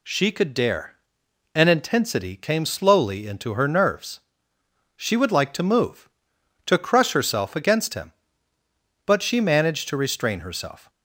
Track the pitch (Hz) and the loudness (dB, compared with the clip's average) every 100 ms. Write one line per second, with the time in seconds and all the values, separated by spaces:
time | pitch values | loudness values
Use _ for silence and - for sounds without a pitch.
0 | - - 202 - 180 127 120 85 - _ | -8 -2 -2 0 -2 0 -2 -2 -8 _
1 | _ _ _ _ _ 156 165 165 - 233 | _ _ _ _ _ 2 4 4 2 -2
2 | 226 131 92 98 - 156 156 - 190 202 | 0 -4 -6 -10 -4 -2 -2 0 4 4
3 | 107 98 104 101 123 107 139 170 170 76 | 4 -4 -8 -8 -6 -2 0 2 0 -2
4 | - - _ _ _ _ _ _ _ _ | -14 -18 _ _ _ _ _ _ _ _
5 | - 233 262 165 139 - 180 240 156 - | -2 0 2 2 2 -2 2 2 0 -6
6 | _ _ _ _ _ _ - 180 - 247 | _ _ _ _ _ _ 0 0 4 2
7 | 247 147 - 110 98 160 165 220 - 95 | 4 0 0 -2 -4 -2 0 0 -2 -8
8 | 78 _ _ _ _ _ _ _ _ _ | -12 _ _ _ _ _ _ _ _ _
9 | - 202 - 240 202 151 160 151 - 143 | 0 0 2 0 2 2 2 -2 -6 -4
10 | 135 - 120 95 87 87 92 - _ _ | -4 -2 -4 -4 -8 -10 -12 -16 _ _